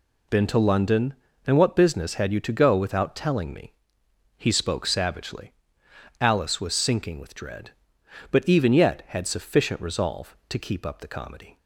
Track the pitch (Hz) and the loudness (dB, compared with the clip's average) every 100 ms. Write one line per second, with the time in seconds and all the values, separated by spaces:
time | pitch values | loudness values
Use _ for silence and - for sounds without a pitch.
0 | _ _ _ 107 101 120 107 98 98 110 | _ _ _ 0 2 2 4 2 2 0
1 | 127 - _ _ - 139 175 - 175 120 | 0 -6 _ _ 0 4 4 4 2 2
2 | 82 - 98 104 - 117 147 95 98 98 | -6 -2 -2 -2 -4 2 4 4 0 -2
3 | 95 - 156 127 80 - - _ _ _ | -2 -4 -4 -4 -6 -10 -18 _ _ _
4 | _ _ _ _ 120 - - 71 - - | _ _ _ _ 0 0 -2 -4 -4 -2
5 | 90 - - - - _ _ _ _ - | -2 -4 -12 -14 -16 _ _ _ _ -20
6 | - _ 120 107 80 - 87 - - 113 | -20 _ 2 2 -2 -6 -4 -4 0 -2
7 | - 76 71 - 67 57 - _ _ _ | -4 -12 -14 -16 -14 -14 -18 _ _ _
8 | _ - - 131 151 180 123 135 147 - | _ -20 0 0 4 4 6 6 4 0
9 | - 87 90 - - 151 - - 85 - | -8 -6 -6 -8 0 0 2 -6 -6 -2
10 | 87 50 - _ _ - - 95 73 - | -2 -4 -16 _ _ -10 -6 -6 -6 -10
11 | - - - - - _ | -12 -12 -12 -14 -20 _